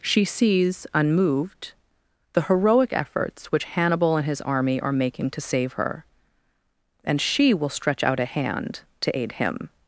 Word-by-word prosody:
She 210 -2 +3
sees 185 -3 +1
unmoved 155 +1 +1 0.6
the 175 - +2
heroic 215 - +4
efforts - - -4
which - - +1
Hannibal 170 -2 +2
and 155 - -1
his 150 -2 -3
army 130 -1 0
are 140 - -2
making 130 0 -1
to 155 - -8
save 130 -2 -2
her, - - -4 1.0
and 145 - 0
she 275 - +4
will 150 -7 -1
stretch 140 0 -2
out 130 0 +2
a 125 - +1
hand 135 +1 -4 0.2
to - - -1
aid - - -4
him. - - -4
155 Hz, 160 wpm, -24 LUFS, 135-185 Hz, 1.0 s, heroic